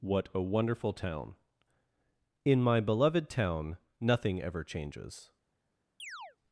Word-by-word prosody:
What 95 0 -1
a 95 - -1
wonderful 110 +2 0
town!" 80 -6 -7 1.1
In 135 -3 +6
my 120 -1 +5
beloved 150 +10 +3
town 80 -8 -2 0.2
nothing 115 -6 +1
ever 85 -2 -6
changes. 75 -3 -11
105 Hz, 100 wpm, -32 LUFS, 90-120 Hz, 1.1 s, In